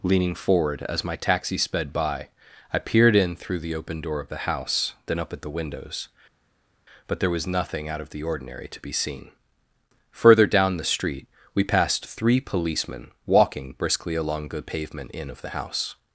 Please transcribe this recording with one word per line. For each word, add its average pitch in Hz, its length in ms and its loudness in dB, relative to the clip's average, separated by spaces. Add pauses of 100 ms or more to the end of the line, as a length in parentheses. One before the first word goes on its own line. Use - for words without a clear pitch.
Leaning 92 300 2
forward 85 560 0
as - 140 -4
my 85 120 -4
taxi 92 420 -2
sped 80 360 -4
by, 73 340 -2 (460)
I 90 60 0
peered 113 360 6
in 90 200 4
through 90 240 -4
the 80 160 -4
open 80 260 -6
door 76 180 -4
of 71 100 -8
the - 180 -6
house, - 480 -4 (100)
then 82 140 -2
up 85 140 -6
at 76 80 -10
the - 80 -8
windows, 73 600 -6 (960)
but 82 140 -4
there 92 100 2
was 85 160 -2
nothing 85 420 -4
out 78 120 -4
of 76 100 -12
the 76 120 -8
ordinary 67 460 -6
to - 120 -14
be - 120 -10
seen. - 360 -6 (840)
Further 110 360 8
down 95 300 4
the 80 80 -6
street 71 440 -4 (260)
we 101 100 2
passed - 420 2
three 120 340 2
policemen 82 680 -4 (180)
walking 90 520 4
briskly - 360 -2
along 76 340 -2
the 76 140 -6
pavement 71 500 -8
in 76 180 -8
of - 120 -12
the - 80 -8
house. - 460 -6 (180)